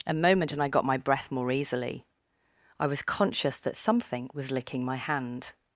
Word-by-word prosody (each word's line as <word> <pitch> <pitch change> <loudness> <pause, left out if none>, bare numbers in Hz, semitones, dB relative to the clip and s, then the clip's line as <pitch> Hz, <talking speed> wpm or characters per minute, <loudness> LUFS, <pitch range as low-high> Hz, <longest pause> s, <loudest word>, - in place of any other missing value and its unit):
A - - +1
moment, 170 -1 +5
and 145 0 -1
I - - +2
got 140 - +3
my 130 0 +2
breath 135 +2 0
more 125 -2 -1
easily. 125 -2 -2 0.7
I 150 - +2
was 145 +1 0
conscious 145 - +2
that - - -4
something 130 - 0
was 140 -2 -7
licking 130 0 -3
my 130 +1 -2
hand. 130 -2 -4
135 Hz, 190 wpm, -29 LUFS, 125-150 Hz, 0.7 s, moment